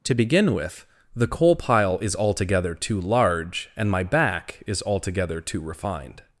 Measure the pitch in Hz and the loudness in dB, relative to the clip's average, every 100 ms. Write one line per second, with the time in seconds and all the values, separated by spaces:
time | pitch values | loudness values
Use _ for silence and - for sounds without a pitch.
0 | - 120 113 170 208 87 80 - - _ | 0 2 4 4 4 0 -4 -12 -20 _
1 | _ 117 117 - 170 165 - 113 98 92 | _ -2 -2 4 4 4 2 2 4 0
2 | 107 92 104 98 92 92 87 82 - 104 | -2 0 0 0 0 0 0 -6 -4 -2
3 | 87 120 101 85 85 - - - 107 92 | 0 2 4 2 -4 -10 -10 -4 0 0
4 | 90 151 151 87 - - - 98 - 98 | 2 2 2 -2 -8 -14 -6 -4 -2 -2
5 | 98 92 87 82 - 87 80 78 104 82 | -2 -2 -2 -4 -6 -6 -8 -8 -6 -6
6 | 65 - _ _ | -10 -18 _ _